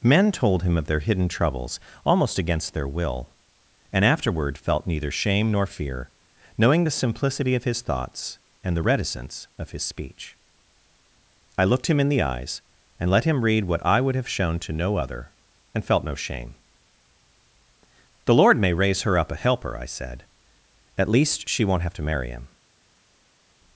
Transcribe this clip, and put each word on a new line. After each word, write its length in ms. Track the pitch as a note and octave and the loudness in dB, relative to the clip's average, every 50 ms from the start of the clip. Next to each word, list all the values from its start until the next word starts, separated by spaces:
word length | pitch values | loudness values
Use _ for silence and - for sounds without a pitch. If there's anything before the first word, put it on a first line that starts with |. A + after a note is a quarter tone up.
| - | 4
Men 280 | A#2 C#3 F3 G#3 G#3+ | 6 6 6 4 2
told 320 | - - - G#2 F#2 F2 F2+ | 2 2 2 2 2 2 2
him 140 | F2+ E2+ | 2 2
of 100 | E2 D2+ | 2 2
their 120 | - D#2 D2+ | 0 -2 0
hidden 280 | D2 G2+ G#2 F#2 F#2 | 2 0 0 0 0
troubles 520 | F2 - - E2+ D#2 C2+ B1+ B1 A#1 - - - - - - _ | -2 0 -2 -2 -2 -2 -4 -8 -8 -10 -12 -14 -20 -20 -4 _
almost 340 | - F3 F#3+ D3+ - - - | 2 4 4 2 0 0 -2
against 340 | E2+ E2+ E2+ D#2+ - - - | -2 0 -2 -2 -4 -6 -6
their 140 | D#2+ C#2+ | -6 -6
will, 420 | C#2 C#2+ E2+ E2+ C#2 B1 B1+ B1 - _ _ _ _ _ _ _ _ _ _ _ _ - | -4 -4 -4 -4 -2 -4 -6 -8 -12 _ _ _ _ _ _ _ _ _ _ _ _ 0
and 100 | G2 G2 | 2 4
afterward 540 | A2+ D3+ C#3+ - A2 F2+ D#2+ D2 C#2+ C#2 | 4 2 2 0 -2 0 0 -2 -2 -4
felt 300 | - - - D#2 D#2 - | -4 -2 0 0 0 0
neither 240 | G2 E2 D2+ C#2+ C#2+ | -2 -4 -2 -2 -4
shame 400 | C#2+ - - G#2 G2 G2+ G#2+ A2 | -4 -4 -2 0 0 0 0 0
nor 160 | G#2+ G2+ G2 | 0 0 -2
fear, 420 | F#2+ - - D2+ C#2 C2 B1+ C2 - _ _ _ _ _ _ - - _ | -2 -4 -8 -6 -6 -6 -8 -10 -12 _ _ _ _ _ _ -20 -12 _
knowing 280 | - A2 B2 D3+ E3+ E3+ | 2 4 4 4 4 2
the 80 | D#3+ | 0
simplicity 640 | - - - A#2+ A2 - - C3+ - - C#3 C3 B2+ | -2 -2 -2 -2 -2 0 -2 -2 -2 -2 -2 0 0
of 120 | A#2+ - | 0 -2
his 160 | C3+ A#2 - | -2 -4 -4
thoughts 580 | - - C#2 B1+ B1+ - _ - - - - _ _ _ _ _ - | -4 -4 -4 -4 -4 -8 _ -12 -12 -12 -14 _ _ _ _ _ -4
and 140 | F#2 E2+ | -2 -2
the 60 | E2 | 0
reticence 680 | D#2+ G#2+ C3+ A#2+ F#2 - - B1 A#1+ - - - - _ _ | 2 0 0 0 -2 -6 -6 -10 -10 -12 -14 -16 -18 _ _
of 140 | - D#2+ - | -12 -12 -10
his 100 | - D2+ | -8 -10
speech. 560 | - - - - D2+ C#2 - - - - - _ _ _ _ _ _ _ _ _ _ _ _ _ _ _ _ _ _ _ _ _ _ _ _ | -10 -10 -8 -10 -12 -12 -12 -18 -20 -20 -20 _ _ _ _ _ _ _ _ _ _ _ _ _ _ _ _ _ _ _ _ _ _ _ _
I 60 | - F#2 | 0 2
looked 240 | F#2+ A#2+ A2 - | 2 2 2 2
him 120 | - D#3 C#3+ | 0 2 2
in 100 | C#3 C#3+ | 2 2
the 120 | D3 A#2+ | 2 0
eyes, 400 | D#2+ C2+ B1+ B1 B1 - - - _ _ _ _ _ _ _ - | 0 0 -2 -6 -8 -10 -10 -12 _ _ _ _ _ _ _ -4
and 100 | F2 F2+ | 0 4
let 140 | F#2 G#2+ - | 4 4 4
him 200 | D#3+ D#3 C3+ A2+ | 2 0 2 2
read 200 | A2 A2 A2 G2+ | 2 2 2 2
what 200 | F2 E2+ - - | 0 -2 0 2
I 160 | E2+ G2 A#2 | 2 2 2
would 160 | C3 C3+ B2+ | 2 0 -2
have 120 | C3 B2 | -2 -4
shown 320 | - - - F#2 E2 E2 E2 | -6 -2 -2 0 0 0 -2
to 120 | - - | -4 -4
no 260 | D#2+ D#2 F2 F#2+ G#2 | -4 -2 -2 0 0
other, 340 | F2 C#2 B1+ B1 A#1+ B1 - _ _ _ _ _ _ _ _ - | -2 -2 -4 -8 -12 -12 -14 _ _ _ _ _ _ _ _ -6
and 100 | A2 G#2+ | -6 0
felt 200 | - A2 E2+ - | 0 0 0 0
no 100 | D#2 C#2+ | -4 -6
shame. 400 | - - - B1+ B1+ A#1+ A#1 - _ _ _ _ _ _ _ _ _ _ _ _ _ _ _ _ _ _ _ _ _ _ _ _ _ _ _ _ _ _ _ _ _ _ | -6 -8 -8 -8 -8 -10 -12 -16 _ _ _ _ _ _ _ _ _ _ _ _ _ _ _ _ _ _ _ _ _ _ _ _ _ _ _ _ _ _ _ _ _ _
"The 80 | - A#2 | 4 6
Lord 240 | C3 F3+ A#3 A3 | 8 8 6 6
may 160 | B2 G2+ F#2 F2 | 6 4 2 4
raise 280 | E2 G2 G2 F#2+ - | 4 2 2 2 0
her 160 | - G#2+ F#2 | 0 2 2
up 140 | E2+ D#2+ - | 2 2 0
a 40 | D2 | -4
helper," 400 | - - B2 B2+ - - B1+ A1 | -2 0 0 0 0 -4 -10 -8
I 100 | A1+ B1 | -8 -10
said. 400 | - - - B1+ B1+ B1 B1 - _ _ _ _ _ _ _ _ _ _ _ _ _ _ | -12 -10 -10 -10 -10 -10 -14 -16 _ _ _ _ _ _ _ _ _ _ _ _ _ _
"At 140 | - G2 - | -2 0 4
least 400 | A2 C3 D3+ - - - - - | 4 4 4 2 -2 -6 -6 -6
she 140 | - - A2+ | -2 0 0
won't 180 | G2 F#2+ F2 | 2 2 0
have 120 | F2 E2+ - | 0 -4 -4
to 100 | - D2+ | -4 -4
marry 260 | D#2 D#2 C#2 B1 A#1+ | -2 -2 -2 -4 -6
him." 200 | A#1 A#1 B1 - _ _ _ _ _ _ _ _ _ _ _ _ _ _ _ _ _ _ _ _ _ _ _ _ _ | -10 -12 -14 -18 _ _ _ _ _ _ _ _ _ _ _ _ _ _ _ _ _ _ _ _ _ _ _ _ _